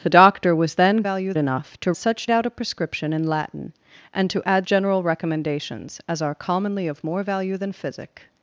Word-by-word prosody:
The -, -, +1 dB
doctor 180 Hz, -1 st, +8 dB
was 165 Hz, -1 st, 0 dB
then 195 Hz, +5 st, +5 dB
value 195 Hz, -2 st, -2 dB
enough 140 Hz, 0 st, -2 dB
to 180 Hz, -, +1 dB
such 230 Hz, +3 st, -2 dB
out 230 Hz, +1 st, +3 dB
a 240 Hz, -, -2 dB
prescription 165 Hz, -9 st, -4 dB
in 160 Hz, 0 st, -1 dB
Latin 150 Hz, -, -4 dB, 0.4 s
and 190 Hz, -1 st, +1 dB
to -, -, -2 dB
add 190 Hz, -1 st, +2 dB
general 195 Hz, -1 st, +2 dB
recommendations 160 Hz, -3 st, -3 dB
as 165 Hz, -1 st, -3 dB
are 150 Hz, -2 st, -2 dB
commonly 185 Hz, +2 st, -2 dB
of 150 Hz, +1 st, -8 dB
more 175 Hz, +5 st, -2 dB
value 195 Hz, -1 st, -3 dB
than 195 Hz, 0 st, -5 dB
physic. 195 Hz, -, -11 dB
185 Hz, 185 wpm, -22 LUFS, 160-195 Hz, 0.4 s, doctor